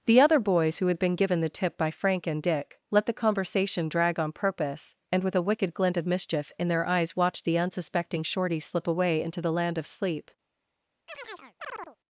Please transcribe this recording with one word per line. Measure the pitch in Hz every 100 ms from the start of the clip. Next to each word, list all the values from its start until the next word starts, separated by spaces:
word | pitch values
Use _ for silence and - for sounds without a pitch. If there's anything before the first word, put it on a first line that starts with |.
| -
The | 233
other | 302 311
boys | 202 175 160 160
who | 180
had | 175
been | 180
given | 180 196 175
the | 160
tip | - 180 -
by | 156
Frank | - 196 185
and | 170 151
Dick, | 175 151 - - _
let | 208
the | 208
conversation | 226 220 196 185 196 196 - 160
drag | 170 170 170
on | 156
purpose, | - 196 - 143 143 - - _
and | 185
with | 185
a | 180
wicked | 175 214 180
glint | - 185
of | 175 165
mischief | 180 - 151 151 -
in | 175
their | 170 170
eyes | 180 170
watched | - 180 -
the | - 165
unsuspecting | 175 185 165 175 170 160
Shorty | 160 196 185 160
slip | - 170 175
away | 165 180 160
into | 165 170
the | 165
land | 170 170 165
of |
sleep. | 151 - 190 156 - _ _ _ _ _ _ _ - 605 480 392 254 _ 587 453 359 226 _